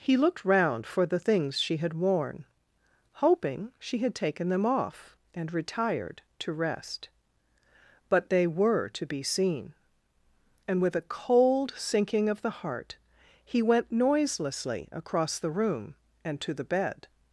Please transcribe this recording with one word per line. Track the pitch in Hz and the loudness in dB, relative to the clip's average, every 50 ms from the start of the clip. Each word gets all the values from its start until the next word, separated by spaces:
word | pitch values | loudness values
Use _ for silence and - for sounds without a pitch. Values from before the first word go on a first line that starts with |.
| - | 4
He | - 262 | 2 4
looked | 254 285 349 349 - - | 4 4 2 2 0 2
round | 190 196 190 180 156 120 113 117 | 4 6 6 6 4 0 -2 -6
for | - - 190 180 | -4 0 0 0
the | 165 180 | 2 0
things | 175 - - 220 185 147 139 139 - | -2 2 2 2 2 2 0 -2 -2
she | - - 165 | -2 -2 -2
had | 151 165 170 160 | -2 -2 -4 -2
worn, | 160 180 190 190 170 143 123 - - - _ _ _ _ _ _ _ _ _ _ _ _ _ _ | -2 0 0 2 0 -2 -4 -8 -12 -18 _ _ _ _ _ _ _ _ _ _ _ _ _ _
hoping | - 277 320 359 339 - 143 131 151 196 240 _ _ | 0 4 4 4 4 2 -4 -4 -4 -10 -12 _ _
she | - - - | -8 -6 -4
had | 214 233 247 - | -2 -2 -2 -2
taken | - - - - - 170 | -2 -4 -4 -2 -2 -2
them | 180 185 185 202 | 0 0 2 2
off | 233 269 240 123 92 - - - - _ _ _ _ _ | 2 0 0 -2 -4 -6 -14 -20 -20 _ _ _ _ _
and | 175 165 160 | -8 -8 -4
retired | 170 165 160 - - - 226 226 180 123 95 - - - _ _ _ _ | -4 -4 -4 -4 -4 -4 -2 -2 -2 -4 -4 -8 -12 -16 _ _ _ _
to | - - 156 | -8 -8 -4
rest, | 156 165 160 131 - - - - - - - _ _ _ _ _ _ _ _ _ _ _ _ _ _ _ - _ _ _ | -4 -2 -4 -4 -6 -10 -14 -14 -14 -16 -20 _ _ _ _ _ _ _ _ _ _ _ _ _ _ _ -20 _ _ _
but | _ 196 180 170 _ | _ 0 0 2 _
they | 190 180 175 | 2 2 2
were | 170 151 175 202 233 226 156 98 | 2 2 2 2 2 2 0 -2
to | 110 - - 165 | -4 -6 -10 -6
be | 143 151 139 135 | -6 -6 -6 -4
seen; | - - - 190 190 165 127 92 139 - _ _ _ _ _ _ _ _ _ _ _ _ _ _ _ _ _ _ - | -4 -2 0 0 0 0 -4 -8 -12 -18 _ _ _ _ _ _ _ _ _ _ _ _ _ _ _ _ _ _ -2
and | 190 180 | 0 2
with | 180 180 - | 2 2 0
a | 170 | -2
cold | - _ - - - - 247 240 254 254 262 269 277 254 - | -6 _ -14 -10 0 4 6 6 8 6 4 2 -2 -4 -6
sinking | - - - - 208 208 - - 214 214 214 | -10 -6 0 0 0 2 2 0 0 0 0
of | 208 - - | -2 -2 -4
the | 226 - - - | -6 -6 -6 -6
heart, | 160 123 117 - _ - _ _ _ _ _ _ - - _ _ | -6 -6 -6 -8 _ -18 _ _ _ _ _ _ -20 -20 _ _
he | - - 240 | -2 0 2
went | 226 220 233 233 233 _ | 4 4 4 4 2 _
noiselessly | 233 226 247 262 294 302 302 269 - - 165 139 - - - 139 113 90 - - - | 0 2 4 4 4 2 2 0 -2 -4 -4 -4 -4 -4 -4 -4 -4 -4 -6 -10 -12
across | 160 160 - - 170 160 156 - | -12 -8 -2 0 0 0 0 -4
the | - - 160 | -4 -4 -4
room, | 151 196 220 220 165 117 101 - 147 _ _ _ _ _ _ | -2 0 0 0 -2 -4 -6 -10 -16 _ _ _ _ _ _
and | 165 147 143 | -8 -6 -6
to | - - 147 | -6 -6 -6
the | 131 131 | -6 -4
bed. | - 170 185 190 127 - - - _ _ _ _ _ | -2 -2 -2 0 -2 -6 -8 -16 _ _ _ _ _